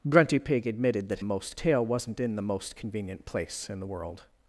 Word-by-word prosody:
Grunty 150 -3 +8
Pig 135 -4 +1
admitted 115 -3 +1
that - - -2
most 100 -1 -3
tail 145 -9 +3
wasn't 120 -1 -2
in 120 -4 0
the 105 - -3
most 100 -1 -3
convenient 105 -4 -7
place - - -4
in 100 -2 -7
the 95 - -7
world. 90 -3 -8
110 Hz, 200 wpm, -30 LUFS, 100-125 Hz, -, Grunty